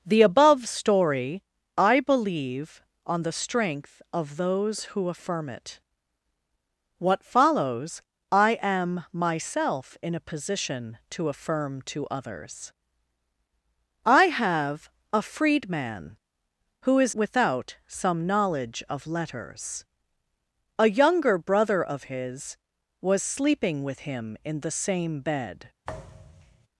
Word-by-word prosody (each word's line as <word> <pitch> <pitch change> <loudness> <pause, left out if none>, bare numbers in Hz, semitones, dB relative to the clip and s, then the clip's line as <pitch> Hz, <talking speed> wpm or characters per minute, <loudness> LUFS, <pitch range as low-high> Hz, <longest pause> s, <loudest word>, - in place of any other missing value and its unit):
The 215 +5 +7
above 260 +4 +7
story 175 - +1 0.3
I 205 +9 +7
believe 170 - -2 0.2
on 170 0 -2
the 165 0 -3
strength 165 - -3
of 155 -4 -5
those 195 +4 -2
who 185 -3 -1
affirm 165 -2 -6
it. 115 -5 -13 1.2
What 190 +2 +1
follows 170 - +2 0.3
I 210 +4 +6
am 180 -3 -1
myself 170 - -3
in 170 - -5
a - - -5
position 140 - -6
to 170 -6 -3
affirm 140 -1 -5
to 145 +1 -7
others. 130 -5 -10 1.3
I 280 +10 +9
have 160 - -1 0.2
a 215 - +3
freedman, 175 - -2 0.6
who 260 +1 +3
is 260 -4 +3
without 215 - 0
some 175 -3 -2
knowledge 175 - -1
of 145 -1 -7
letters. 160 -9 -7 1.0
A 220 0 +7
younger 285 - +5
brother 195 +2 +2
of 140 -2 -8
his 130 +1 -9 0.4
was 190 +1 +1
sleeping 235 - 0
with 135 -1 -7
him 120 -7 -8
in 150 -1 -6
the 165 - -5
same 170 -5 -2
bed. 135 -4 -6
170 Hz, 110 wpm, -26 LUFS, 145-210 Hz, 1.3 s, I